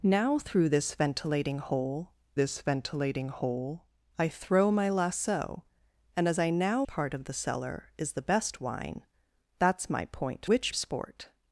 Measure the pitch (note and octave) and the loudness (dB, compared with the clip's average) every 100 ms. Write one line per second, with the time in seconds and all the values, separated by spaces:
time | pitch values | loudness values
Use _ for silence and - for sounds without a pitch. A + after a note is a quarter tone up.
0 | G3 G3 A#3+ D4 - G3 D#3+ D3 - - | 6 4 4 0 2 2 4 4 0 0
1 | D3 C3+ D#3 D3 C#3 C#3 - C3+ C3 C#3+ | 0 0 0 0 0 -4 -2 -2 0 -4
2 | F3 _ _ - C#3 - - C#3+ - D3 | -8 _ _ 0 0 0 0 0 -2 -2
3 | C#3 C3+ C3+ - B2+ B2 C3 E3 _ _ | -2 -2 -6 -4 -2 -2 -4 -8 _ _
4 | _ - E3 - - F#3+ G3+ G#3 G3 F#3+ | _ -2 -2 -2 2 4 6 4 2 2
5 | F3 - - F#3 - - _ _ _ _ | 0 -2 -2 -2 -2 -8 _ _ _ _
6 | _ - E3+ E3+ E3 E3+ F#3 A#3+ C4+ - | _ 0 2 2 2 2 2 0 -2 -2
7 | C#3+ C3+ C3+ C3 - B2+ B2+ C#3+ - - | -2 -4 -8 -6 -4 -4 -4 -8 -12 -8
8 | D3+ - C3+ G#3 - - B2+ A2 D2+ - | -6 -4 0 0 0 -6 -6 -6 -8 -10
9 | _ _ _ _ _ _ F3+ F#3 - C#3 | _ _ _ _ _ _ 2 2 -4 -4
10 | E2+ - C3+ - - A#3+ - - - B2+ | -4 -4 -6 -4 2 2 2 -6 -4 -6
11 | - - - _ _ | -6 -12 -20 _ _